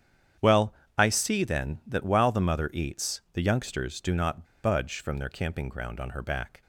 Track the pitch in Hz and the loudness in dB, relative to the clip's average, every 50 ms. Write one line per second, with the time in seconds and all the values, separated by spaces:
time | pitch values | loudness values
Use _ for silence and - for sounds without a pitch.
0 | _ _ _ _ _ _ _ _ - 110 110 104 110 107 - _ _ _ _ - | _ _ _ _ _ _ _ _ 6 6 6 6 4 2 -4 _ _ _ _ 4
1 | 107 110 - - - - 214 202 175 110 85 69 65 69 78 80 _ - - - | 4 4 4 0 0 0 0 0 0 0 0 -2 0 -2 -6 -8 _ -6 -6 -4
2 | - 95 101 107 117 123 113 107 92 87 80 76 78 73 - - 80 - - - | 0 2 4 4 4 4 4 2 2 2 2 2 0 -2 -2 -4 -4 -4 -4 -6
3 | - - - - _ _ _ 90 85 98 110 127 - - - 69 64 - - - | -6 -6 -6 -8 _ _ _ 0 2 2 2 0 -2 -4 -6 -4 -4 -4 -8 -6
4 | - 92 90 85 85 82 - 85 85 _ _ _ - 110 98 71 64 85 - - | -2 0 0 2 2 0 -2 -4 -14 _ _ _ 0 0 0 0 -2 -4 -10 -8
5 | - - 71 69 67 65 - - 90 80 80 - 71 65 - 60 62 60 57 62 | -6 -6 -4 -4 -6 -8 -6 -4 -4 -4 -4 -4 -6 -6 -6 -8 -8 -8 -8 -8
6 | 65 62 62 67 60 - 71 64 60 - - - _ | -8 -8 -8 -8 -6 -6 -6 -6 -6 -10 -14 -20 _